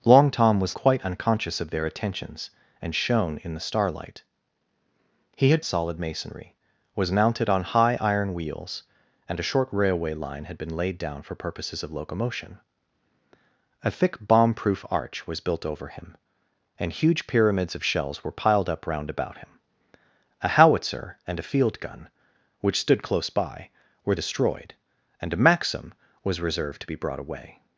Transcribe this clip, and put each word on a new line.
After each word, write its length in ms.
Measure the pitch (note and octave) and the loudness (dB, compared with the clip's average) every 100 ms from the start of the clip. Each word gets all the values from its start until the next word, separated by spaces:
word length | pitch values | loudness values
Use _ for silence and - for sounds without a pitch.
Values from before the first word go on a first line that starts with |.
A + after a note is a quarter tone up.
Long 280 | A2+ C3 C#3+ | 10 8 8
Tom 280 | - A2+ G2+ | 4 4 4
was 180 | F#2 | 0
quite 340 | - C3+ C3 F#2+ | 2 2 2 -2
unconscious 540 | F2+ - A2 - - | -2 0 0 -2 -6
of 100 | E2 | -4
their 160 | D#2+ D#2+ | -2 -4
attentions, 640 | - G#2 F#2 - D2+ - _ _ _ | -4 -6 -6 -10 -12 -16 _ _ _
and 140 | E2+ - | -6 -4
shone 440 | - A#2+ F2 D#2 | 0 0 0 -4
in 100 | F2 | -8
the 60 | D#2+ | -8
starlight. 640 | - A2 G2 D#2 - - _ _ _ _ _ _ _ _ _ _ _ - | -4 0 0 -2 -12 -18 _ _ _ _ _ _ _ _ _ _ _ 2
He 160 | C3+ | 4
had 100 | D#3 | 4
solid 380 | - F2 E2 E2 | 2 -2 -2 -4
masonry, 560 | E2 D#2 - - - _ _ _ _ | -6 -6 -10 -14 -16 _ _ _ _
was 180 | - F2+ | -4 0
mounted 340 | G2 A2+ A2+ A2 | 4 2 2 0
on 280 | F#2+ F#2 | 0 2
high 240 | A#2 A#2 B2 | 4 4 2
iron 320 | G#2+ G2+ G2+ | 0 0 0
wheels, 500 | F2 D#2+ D#2 - - _ _ _ _ - | -4 -6 -8 -10 -14 _ _ _ _ -8
and 100 | E2+ | -6
a 100 | - | -2
short 200 | C3+ B2+ | -2 0
railway 440 | G2+ G2 F2+ D#2+ | 0 2 2 -2
line 300 | D#2 D2 D2 | -4 -8 -8
had 120 | D#2 E2+ | -10 -8
been 180 | D#2+ | -6
laid 220 | D#2+ F#2 F2 | -2 -4 -4
down 240 | D#2 D2 | -6 -8
for 140 | - | -12
purposes 480 | - E2+ - - D#2+ | -8 -8 -8 -10 -8
of 80 | D#2 | -8
locomotion. 680 | D2+ D2+ F2+ A#2+ - - F#2 _ _ _ _ _ _ _ _ _ _ _ _ | -8 -6 -4 -4 -6 -12 -18 _ _ _ _ _ _ _ _ _ _ _ _
A 60 | - | -4
thick 260 | - F#3 - G#2+ | 0 -2 -2 4
bomb 280 | A2+ A#2 | 6 6
proof 320 | A2+ G#2+ G2 - | 4 0 0 -2
arch 380 | F2 A#1+ - - | -4 -2 -10 -8
was 120 | D#2+ | -4
built 280 | F2+ E2+ D#2+ | -2 -2 -2
over 220 | D2+ C#2+ | -6 -10
him, 280 | - E2 - _ _ _ _ _ _ | -14 -18 -20 _ _ _ _ _ _
and 120 | F2 | -6
huge 360 | - D#3 E3 - | 2 2 2 0
pyramids 480 | A#2+ G#2+ G2 F2 | 4 4 4 -2
of 100 | D#2 | -4
shells 400 | - - C#2+ D2 | -2 -2 -4 -6
were 60 | F2 | -8
piled 400 | - A2 G#2 F2 | 0 2 4 2
up 160 | E2 - | -4 -4
round 240 | D#2 D2+ | -4 -4
about 260 | D2 C2+ - | -6 -6 -8
him. 120 | - _ _ _ _ _ _ _ _ _ | -20 _ _ _ _ _ _ _ _ _
A 80 | - | -2
Howitzer 680 | - D#3+ B2 - - - - - | 6 6 6 -2 -8 -12 -12 -8
and 120 | E2 | -6
a 100 | - | -2
field 300 | C#3 A#2+ - | 2 2 0
gun, 300 | - - D#2 _ _ _ _ _ | -12 -12 -20 _ _ _ _ _
which 200 | G2+ - | 0 0
stood 220 | - A#2+ | 2 2
close 260 | - F2+ - | 2 -2 0
by, 400 | - E2 - F#2 _ _ _ | -2 -2 -8 -16 _ _ _
were 120 | - | -2
destroyed, 600 | F#2 - - A#2+ - - - _ _ _ _ | -2 -2 0 0 -2 -12 -20 _ _ _ _
and 140 | F2 | -4
a 40 | E2+ | 4
Maxim 560 | D3 E3+ - - C#2+ - _ _ | 4 4 -2 -8 -12 -20 _ _
was 160 | G2 F2 | -4 -2
reserved 400 | E2+ D#2+ D2 D2 | -2 -2 -6 -8
to 80 | - | -10
be 80 | D#2 | -6
brought 240 | D#2+ C#2 | -6 -6
away. 400 | C#2+ C#2+ - - _ | -8 -10 -12 -20 _